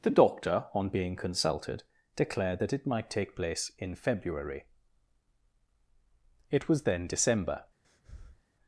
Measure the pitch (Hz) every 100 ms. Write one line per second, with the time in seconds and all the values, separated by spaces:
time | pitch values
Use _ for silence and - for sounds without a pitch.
0 | 220 - 113 - 87 92 - 101 98 95
1 | 90 90 92 87 - - - - - _
2 | _ - - - 92 90 104 135 139 113
3 | - 107 98 - 85 82 - - 92 87
4 | - 107 85 73 71 69 - _ _ _
5 | _ _ _ _ _ _ _ _ _ _
6 | _ _ _ _ _ 143 - 156 - 87
7 | 87 92 - 110 76 71 - _ _ _
8 | - - - - _ _